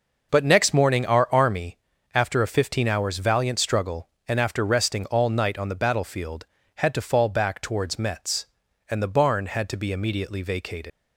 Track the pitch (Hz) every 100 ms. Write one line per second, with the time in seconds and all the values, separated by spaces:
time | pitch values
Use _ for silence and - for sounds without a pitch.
0 | _ _ _ 147 143 190 - 143 139 127
1 | 127 117 127 131 131 92 87 - _ _
2 | _ 123 120 127 107 - 135 - 117 104
3 | 101 92 104 113 127 120 - 110 92 85
4 | - _ - 120 120 - 101 120 - 107
5 | 95 120 120 113 104 98 98 92 120 117
6 | 92 95 82 80 - _ _ - 156 131
7 | - 123 117 101 104 - - 110 92 -
8 | 113 87 - - - _ _ _ _ 110
9 | 101 113 147 104 98 117 107 101 101 95
10 | 107 101 92 98 92 92 - 85 78 _
11 | _